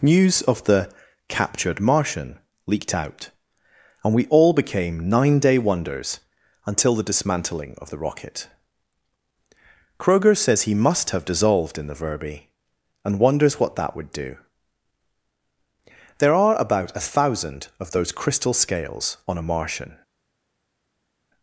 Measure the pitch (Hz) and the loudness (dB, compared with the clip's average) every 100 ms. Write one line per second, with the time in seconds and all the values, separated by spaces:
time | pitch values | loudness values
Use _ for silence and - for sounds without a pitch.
0 | 143 180 190 - - 120 - 98 90 - | 6 6 4 2 0 0 2 2 2 -14
1 | _ _ _ - 104 - 92 85 107 151 | _ _ _ -4 -4 -2 -6 -2 0 0
2 | 143 90 64 76 _ _ - 104 - 90 | 0 -8 -10 -16 _ _ -4 -4 -2 -6
3 | 80 - - _ _ _ _ _ _ _ | -6 -12 -20 _ _ _ _ _ _ _
4 | 107 110 123 151 165 147 - 101 85 82 | 0 0 4 6 6 4 0 -4 -4 -4
5 | 87 117 143 143 139 131 107 90 76 69 | 0 2 4 4 4 2 2 -2 -4 -8
6 | - - _ _ _ _ - 101 127 113 | -8 -12 _ _ _ _ -4 0 2 2
7 | 101 101 98 90 85 82 69 53 - 73 | -2 -2 -2 -4 -4 -8 -10 -14 -14 -8
8 | 78 - - - - _ _ _ _ _ | -8 -8 -14 -14 -16 _ _ _ _ _
9 | _ _ _ _ _ _ _ _ _ _ | _ _ _ _ _ _ _ _ _ _
10 | - 190 208 202 - 107 - 104 127 175 | 2 4 4 4 2 0 0 2 2 0
11 | - 92 80 85 107 98 80 - 73 71 | -4 -4 -4 2 2 2 -2 -8 -12 -8
12 | 80 76 78 73 _ _ _ _ _ _ | -8 -8 -10 -12 _ _ _ _ _ _
13 | 101 101 123 143 147 - 123 - 78 - | -4 2 4 4 2 2 -2 -2 -6 -8
14 | 76 - 65 - _ _ _ _ _ _ | -12 -10 -10 -12 _ _ _ _ _ _
15 | _ _ _ _ _ _ _ _ _ - | _ _ _ _ _ _ _ _ _ -20
16 | - _ 143 170 208 220 110 101 90 87 | -20 _ 4 4 4 2 0 0 -2 -8
17 | - 147 143 110 80 69 - _ 92 92 | -2 0 0 0 -6 -10 -18 _ -4 -2
18 | 87 - - - 123 120 - 90 69 55 | -2 -4 -2 -2 0 0 0 -4 -6 -8
19 | - - - 87 80 82 78 - - - | -8 -8 -8 -6 -4 -4 -4 -8 -12 -18
20 | _ _ _ _ _ _ _ _ _ _ | _ _ _ _ _ _ _ _ _ _
21 | _ _ _ _ | _ _ _ _